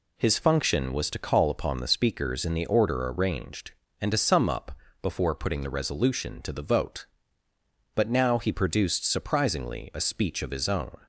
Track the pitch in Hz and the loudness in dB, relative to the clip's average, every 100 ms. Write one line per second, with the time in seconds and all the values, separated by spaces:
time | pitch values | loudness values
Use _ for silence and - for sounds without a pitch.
0 | _ _ 117 - 160 160 - 76 65 67 | _ _ 0 4 4 4 2 0 0 -2
1 | 78 - - 113 78 71 76 64 62 - | -2 -4 2 4 4 0 -2 -2 -2 0
2 | 120 - 67 64 82 82 82 110 95 65 | 0 0 -4 -2 -2 -2 2 2 2 0
3 | 64 64 95 71 - - - _ _ _ | -2 0 -2 -2 -8 -14 -16 _ _ _
4 | 104 107 - 175 98 60 - - - _ | 0 2 4 4 4 -2 -6 -14 -16 _
5 | 90 - 87 73 - 73 69 69 69 73 | -6 0 -2 0 -4 -2 -2 -4 -4 0
6 | 127 - - 52 - 71 73 117 - - | 0 0 -6 -8 -8 -8 0 0 0 -8
7 | - _ _ _ _ _ _ _ _ - | -16 _ _ _ _ _ _ _ _ -2
8 | 110 123 123 120 - - 92 107 92 - | 2 2 2 2 0 0 0 2 2 2
9 | - 156 - 143 139 76 60 57 53 - | 0 -2 0 0 2 0 -4 -8 -8 -2
10 | - - 95 - 69 67 - 95 65 - | -2 0 -2 -2 -6 -2 -2 -2 -4 -12